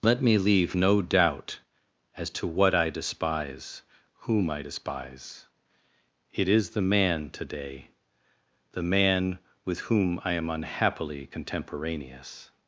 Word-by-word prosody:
Let 120 +2 +5
me 115 -4 +5
leave 95 -3 +3
no 95 +3 +4
doubt 85 -5 +2 0.6
as - - -5
to - - -4
what 95 +3 +4
I 85 -2 +4
despise, 75 -3 -4 0.4
whom 105 -7 +1
I 75 -1 -5
despise: 65 -2 -9 0.9
it 95 -1 +1
is 110 0 +4
the 110 -2 -1
man 95 -6 +2
today, 70 -2 -9 0.8
the 90 - -5
man 95 0 +3 0.3
with 90 -2 -3
whom 95 -6 +1
I 90 - -1
am 85 -1 -2
unhappily 75 -2 -2
contemporaneous. 75 -4 -8
85 Hz, 125 wpm, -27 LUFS, 75-95 Hz, 0.9 s, Let